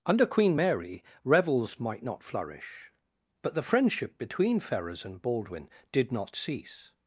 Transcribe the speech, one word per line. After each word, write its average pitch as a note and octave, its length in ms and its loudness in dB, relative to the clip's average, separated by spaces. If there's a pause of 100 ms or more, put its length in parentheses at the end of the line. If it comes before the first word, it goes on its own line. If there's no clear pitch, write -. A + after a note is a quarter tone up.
Under A3+ 180 4
Queen G3 320 4
Mary, F#2+ 480 0 (220)
revels C#3 520 4
might A2+ 280 -6
not A#2 180 -8
flourish, - 680 -10 (500)
but D3 140 -4
the D3+ 80 -2
friendship - 560 2
between G3+ 400 0
Ferrers F2 440 -6
and F#2+ 160 -12
Baldwin F2+ 500 -6 (220)
did B2+ 200 2
not G#2 240 -4
cease. - 560 -10 (140)